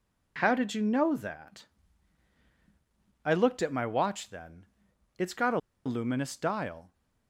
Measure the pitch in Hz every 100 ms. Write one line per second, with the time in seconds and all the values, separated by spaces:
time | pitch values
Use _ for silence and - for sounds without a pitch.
0 | _ _ _ - 190 247 220 220 214 247
1 | 320 285 104 78 78 - - _ _ _
2 | _ _ _ _ _ _ _ _ _ _
3 | _ _ 151 165 247 254 156 135 117 117
4 | 190 202 - 90 82 85 - _ _ _
5 | _ - 180 - 247 220 _ _ 131 120
6 | 117 127 139 - 160 208 120 82 90 _
7 | _ _